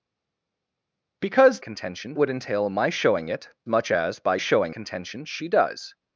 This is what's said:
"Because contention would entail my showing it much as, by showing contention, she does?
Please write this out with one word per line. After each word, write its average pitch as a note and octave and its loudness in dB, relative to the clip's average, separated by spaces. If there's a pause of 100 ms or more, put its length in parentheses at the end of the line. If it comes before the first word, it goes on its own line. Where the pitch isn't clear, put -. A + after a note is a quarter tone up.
(1200)
"Because B3+ 6
contention G#2 -10
would C#3+ 2
entail G#2 -2
my G#2 0
showing G2+ 0
it - -6 (180)
much A2+ 0
as, F2 0
by F#2 2
showing F#2+ 2
contention, G2 -10
she - -10
does? A#2+ 0 (200)